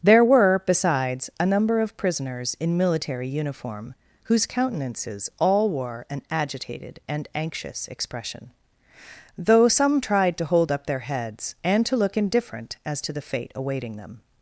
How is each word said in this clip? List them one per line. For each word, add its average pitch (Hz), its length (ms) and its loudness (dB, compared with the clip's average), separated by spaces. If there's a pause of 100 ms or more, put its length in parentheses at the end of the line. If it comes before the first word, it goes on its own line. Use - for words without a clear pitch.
There 226 220 8
were, 208 400 6
besides, 131 640 0 (100)
a 175 60 2
number 214 340 2
of 220 180 -4
prisoners 131 600 -4
in 170 180 0
military 156 500 0
uniform, 131 680 -6 (300)
whose 226 240 2
countenances 139 840 -6 (100)
all 202 300 4
wore 123 380 -6
an 143 140 -6 (100)
agitated - 760 -6
and 147 300 -6
anxious - 520 -8
expression, - 640 -10 (840)
though 226 300 6
some 285 320 4
tried 190 380 0
to 165 80 -2
hold 165 280 2
up 143 140 -4
their 135 140 -2
heads 117 640 -6
and 208 240 2
to 262 80 0
look 202 200 0
indifferent 202 720 -2
as 147 160 -4
to 156 120 -8
the 147 80 -6
fate 120 340 -6
awaiting 131 400 -4
them. 104 260 -14 (200)